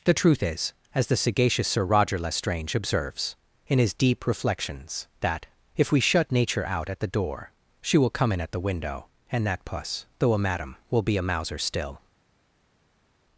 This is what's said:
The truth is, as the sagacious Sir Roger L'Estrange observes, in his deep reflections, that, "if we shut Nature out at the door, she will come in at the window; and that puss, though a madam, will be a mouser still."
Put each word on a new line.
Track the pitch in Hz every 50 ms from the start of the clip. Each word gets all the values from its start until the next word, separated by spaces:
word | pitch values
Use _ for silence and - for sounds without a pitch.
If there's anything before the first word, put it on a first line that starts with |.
| _
The | 175 170
truth | - - 175 147 -
is, | 104 85 78 - - - _ _ _ _ _
as | 139 123
the | - 127
sagacious | - - 123 101 - 123 123 - - -
Sir | - - 117 95
Roger | 87 107 104 104 - 101
L'Estrange | 90 85 82 - - - 104 87 82 80 82 -
observes, | 117 95 - - 87 71 65 - - - - - _ _ _ _ _ _
in | _ 147
his | 127 123 98 -
deep | - 135 127 123 _ -
reflections, | 123 113 - - 120 95 - - - 73 67 71 76 - - - _ _ _
that, | - 90 82 - - - _ _ _ _ _
"if | - 147 -
we | 156 139
shut | - - - 175 160 _
Nature | 127 123 120 - - 107 85
out | 90 95 85 80 90
at | 95 _
the | -
door, | 95 - 110 95 78 67 69 - - _ _ _ _ _ _
she | - - -
will | 156 131 117
come | - - 135 117
in | 98 87
at | 82 -
the | - 92
window; | 87 101 92 82 78 76 69 65 - _ _ _ _ _
and | - 120 107
that | 104 92 - _
puss, | - - 76 - - - - - _ _ _
though | 143 123 110
a | 101
madam, | 101 95 90 85 82 67 - - _ _
will | 131 117 101
be | 107 104
a | 95
mouser | 87 92 87 80 80 - - 73
still." | - - - 92 78 69 69 - _ _ _ _ _ _ _ _ _ _ _ _ _ _ _ _ _ _ _ _ _ _ _ _ _ _ _